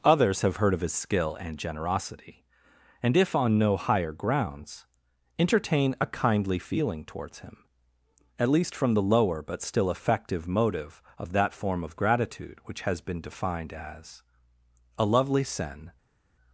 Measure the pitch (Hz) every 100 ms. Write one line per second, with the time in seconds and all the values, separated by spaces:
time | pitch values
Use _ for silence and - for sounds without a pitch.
0 | 151 156 110 95 101 90 104 90 82 -
1 | - 95 78 82 82 76 85 78 82 95
2 | - - - - _ _ _ _ _ _
3 | 120 127 190 151 120 107 107 98 - 104
4 | 82 80 101 143 95 71 76 - _ _
5 | _ _ _ - 175 220 - 147 135 131
6 | - - 123 104 98 92 - 131 139 78
7 | 76 - 71 - - - _ _ _ _
8 | _ _ _ - 120 151 175 - 127 110
9 | 98 113 104 80 76 90 - 120 95 85
10 | - 110 - 90 85 92 113 87 76 -
11 | _ - 87 98 101 - 101 90 82 -
12 | 101 120 110 - 82 - - - - 87
13 | - 87 78 - 92 85 82 78 78 78
14 | - - _ _ _ _ _ _ _ -
15 | 107 120 139 139 135 - 76 71 85 _
16 | _ _ _ _ _